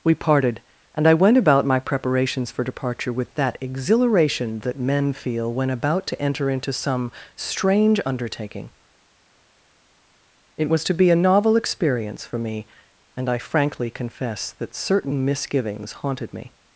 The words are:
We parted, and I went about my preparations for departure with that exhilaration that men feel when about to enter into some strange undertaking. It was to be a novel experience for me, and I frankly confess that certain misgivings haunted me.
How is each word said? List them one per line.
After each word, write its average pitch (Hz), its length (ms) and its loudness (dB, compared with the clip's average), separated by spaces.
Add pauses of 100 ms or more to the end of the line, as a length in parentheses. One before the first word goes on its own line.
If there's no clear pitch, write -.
We 165 120 4
parted, 135 460 2 (340)
and 151 120 2
I 160 60 8
went 190 240 6
about 143 280 4
my 131 140 2
preparations 131 720 -2
for - 140 -4
departure 123 500 -4
with 120 220 -4
that 135 260 -2
exhilaration 135 960 2
that 123 200 -4
men 143 340 2
feel 117 400 -4
when 131 160 0
about 147 380 -2
to - 140 -6
enter 143 280 0
into 131 240 -2
some 127 380 -2 (240)
strange 208 720 2
undertaking. 117 680 -6 (1900)
It 151 120 0
was 156 180 0
to 180 80 0
be 180 160 4
a 170 60 6
novel 196 400 4
experience 123 720 -2
for 120 120 -6
me, 110 280 -4 (500)
and 127 120 -4
I 120 100 0
frankly 143 520 -2
confess 120 640 -6
that - 220 -10
certain 139 500 0
misgivings 110 680 -2
haunted 131 400 -6
me. - 200 -12 (220)